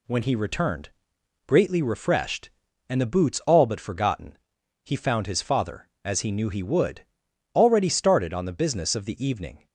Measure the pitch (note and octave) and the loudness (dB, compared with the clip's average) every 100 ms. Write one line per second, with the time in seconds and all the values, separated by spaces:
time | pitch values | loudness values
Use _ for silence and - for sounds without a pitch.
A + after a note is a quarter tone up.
0 | - A#2+ A2+ A#2 G#2 - E3 D2+ - _ | -2 -2 0 -2 -2 -2 -2 -4 -10 _
1 | _ _ _ _ - D3 G3+ F3+ C3 G#2+ | _ _ _ _ 2 4 4 0 0 -2
2 | - D#3+ - - - _ _ _ _ B2+ | 0 0 0 -8 -12 _ _ _ _ -2
3 | B2 F#3 D3 - - E3 B2 G2+ - F2+ | 0 2 2 0 4 6 6 0 -6 -2
4 | G#2 E2+ E2+ - _ _ _ _ - C#3 | 0 -2 -10 -20 _ _ _ _ -6 -4
5 | C#3 A2+ G2+ F#2 - C3 G2 - _ _ | -2 -2 -2 -6 -2 -2 -2 -10 _ _
6 | G2 G2 A2 G#2 A2 G2 F#2 E3+ A2 - | -6 -4 -4 -2 -4 -4 -2 -2 -2 -6
7 | _ _ _ _ _ - A#3 A3+ F#3 - | _ _ _ _ _ 2 4 4 2 0
8 | G3 E3+ E2+ F2+ F#2 F2 D#3+ A2+ D#2+ A#2 | 2 2 2 -4 -6 -2 -2 -2 -4 -4
9 | G#2 - C3+ A#2 D#2 - _ | -6 -6 -4 -4 -8 -12 _